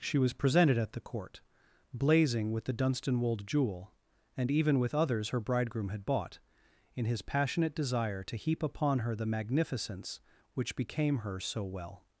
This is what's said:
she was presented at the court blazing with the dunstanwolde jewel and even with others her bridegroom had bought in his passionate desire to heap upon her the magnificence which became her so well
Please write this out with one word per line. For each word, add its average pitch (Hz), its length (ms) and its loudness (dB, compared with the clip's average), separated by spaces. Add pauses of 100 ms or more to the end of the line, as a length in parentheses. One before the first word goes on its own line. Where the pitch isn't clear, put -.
she - 140 0
was 127 160 4
presented 139 460 4
at 110 140 -2
the 117 60 -8
court - 420 -10 (520)
blazing 127 580 4
with 113 140 -2
the - 80 -2
dunstanwolde 120 720 0
jewel 101 460 -2 (440)
and 123 140 0
even 147 300 4
with 123 160 0
others 135 340 2
her 127 100 0
bridegroom 117 500 -2
had 101 160 -6
bought 123 340 -2 (560)
in 123 100 -2
his 113 160 -2
passionate 147 540 0
desire 117 480 -2
to - 120 -8
heap 160 280 -2
upon 143 360 0
her 113 160 -2
the 110 120 -2
magnificence 110 920 -2 (360)
which 123 200 -4
became 143 440 0
her 101 200 -6
so - 240 -6
well 92 400 -8 (160)